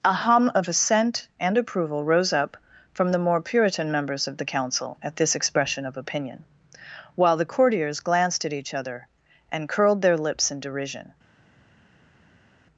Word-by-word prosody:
A 190 - +5
hum 235 +5 +4
of 180 - +2
assent 220 +7 +2
and 180 +6 0
approval 165 -11 -2
rose 175 +3 +3
up 145 0 -1 0.4
from 185 -1 0
the 180 - +2
more 175 -1 +1
Puritan 185 -7 +1
members 140 -2 -2
of 135 - -10
the 145 - -6
council 130 -2 -3
at 145 +1 -8
this 160 -1 +3
expression 135 -2 0
of 130 - -12
opinion, 135 +2 -8 0.7
while 170 -2 +4
the 170 -1 -2
courtiers 170 - +2
glanced 175 -1 +1
at 150 - -4
each 140 0 -7
other 130 -2 -8 0.4
and 155 -2 -5
curled 205 +3 +3
their 175 -3 +4
lips 155 -1 0
in 140 - -9
derision. 140 -1 -9
160 Hz, 160 wpm, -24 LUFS, 140-185 Hz, 0.7 s, A